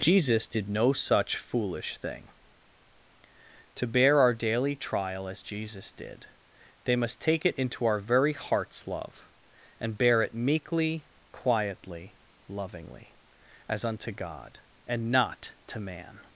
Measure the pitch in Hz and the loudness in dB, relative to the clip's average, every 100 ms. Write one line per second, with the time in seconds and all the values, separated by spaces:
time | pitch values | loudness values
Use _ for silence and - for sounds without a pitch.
0 | - 190 131 113 - 110 101 104 123 139 | 6 4 4 2 2 -2 -2 2 2 2
1 | - 107 - - - 123 104 80 - - | 2 2 2 -6 -4 -2 -2 -4 -8 -8
2 | 85 62 - - - _ _ _ _ _ | -8 -8 -14 -20 -20 _ _ _ _ _
3 | _ _ - - - - - - 117 123 | _ _ -20 -20 -20 -20 -16 -4 0 4
4 | 135 147 123 117 113 117 139 143 - 104 | 6 8 6 4 0 0 0 -2 -2 -2
5 | 95 95 95 95 - 104 107 104 - - | -2 -4 -6 -8 -8 -8 -6 -8 -12 -12
6 | 57 50 - - _ _ - _ - 123 | -14 -14 -20 -20 _ _ -20 _ 0 2
7 | 117 - - 160 180 147 127 - 117 107 | 0 0 0 2 2 0 -4 0 0 0
8 | 104 123 147 147 - 107 92 - - 87 | 4 4 4 0 0 0 0 -6 -4 -6
9 | - - - _ _ - - - 113 107 | -6 -14 -20 _ _ -20 -20 -6 -6 2
10 | 123 117 107 113 123 156 - 165 160 160 | 4 4 2 0 0 0 0 -2 0 -4
11 | - _ _ - 123 113 104 92 - 85 | -10 _ _ -4 0 2 0 -4 -10 -10
12 | 90 - _ _ - 101 95 85 80 - | -12 -18 _ _ -10 -8 -6 -8 -12 -16
13 | - - _ _ - - - 107 117 110 | -18 -20 _ _ -20 -20 -6 -4 -2 -4
14 | - 107 87 76 55 - _ _ - 120 | -6 -6 -8 -10 -16 -20 _ _ -6 -4
15 | 113 127 104 - - - - 113 98 87 | 2 2 2 -4 -14 -14 -12 -8 -8 -10
16 | 82 - - | -14 -18 -20